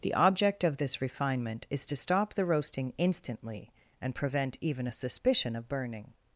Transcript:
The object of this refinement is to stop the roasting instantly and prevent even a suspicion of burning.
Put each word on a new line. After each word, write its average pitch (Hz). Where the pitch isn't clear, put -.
The -
object 196
of 151
this -
refinement 123
is 139
to 143
stop 196
the 190
roasting 147
instantly 120
and 131
prevent 135
even 127
a 123
suspicion 127
of 117
burning. 120